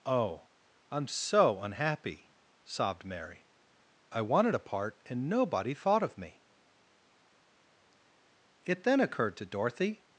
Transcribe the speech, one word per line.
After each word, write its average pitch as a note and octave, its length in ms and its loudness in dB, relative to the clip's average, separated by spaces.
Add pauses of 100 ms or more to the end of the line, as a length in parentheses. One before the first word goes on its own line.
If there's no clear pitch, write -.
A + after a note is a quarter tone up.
"Oh, A2 420 0 (420)
I'm C#3+ 180 -4
so C3 540 4
unhappy!" G#2 720 -4 (300)
sobbed G2 420 -2
Mary. E2 400 -10 (680)
"I A2+ 100 -2
wanted E3 340 2
a A2+ 60 0
part G2+ 440 -6
and B2+ 240 -4
nobody D#3+ 460 0
thought G#3 280 2
of - 160 -6
me." E2 240 -14 (2250)
It F3+ 200 -2
then C4+ 180 4
occurred A2 340 0
to G#2 100 -10
Dorothy A#2+ 600 -2 (120)